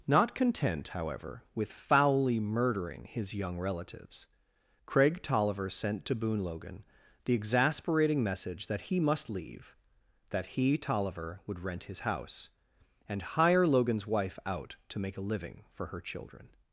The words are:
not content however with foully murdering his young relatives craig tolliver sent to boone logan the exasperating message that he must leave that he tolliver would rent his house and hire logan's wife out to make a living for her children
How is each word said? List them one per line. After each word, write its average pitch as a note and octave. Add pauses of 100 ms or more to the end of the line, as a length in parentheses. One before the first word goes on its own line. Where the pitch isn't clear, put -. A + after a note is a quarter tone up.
not D#3+
content A#2+
however D2+ (100)
with G#2+
foully C3+
murdering G#2+
his G#2+
young F2+
relatives F2 (600)
craig D3
tolliver G#2
sent G#2
to B2
boone A2
logan E2+ (400)
the B2
exasperating C#3
message F#2+
that G#2
he F3+
must D3
leave E2 (540)
that F#2
he C3+
tolliver G2
would F#2+
rent F2
his -
house - (600)
and G2+
hire F3
logan's A#2
wife G2+
out F2 (120)
to -
make G2
a G2
living G2
for -
her F2
children - (220)